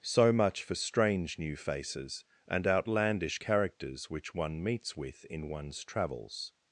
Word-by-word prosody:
So 115 -1 +7
much 105 -4 +4
for - - -4
strange 100 -9 +2
new 75 -3 -4
faces 70 -1 -5 0.2
and 90 0 0
outlandish 105 -3 +3
characters 95 - 0
which 80 -2 -7
one 80 -1 -3
meets 115 +2 -2
with 65 - -9
in 80 -2 -8
one's 75 -2 -7
travels. - - -4
85 Hz, 145 wpm, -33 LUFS, 75-105 Hz, 0.2 s, So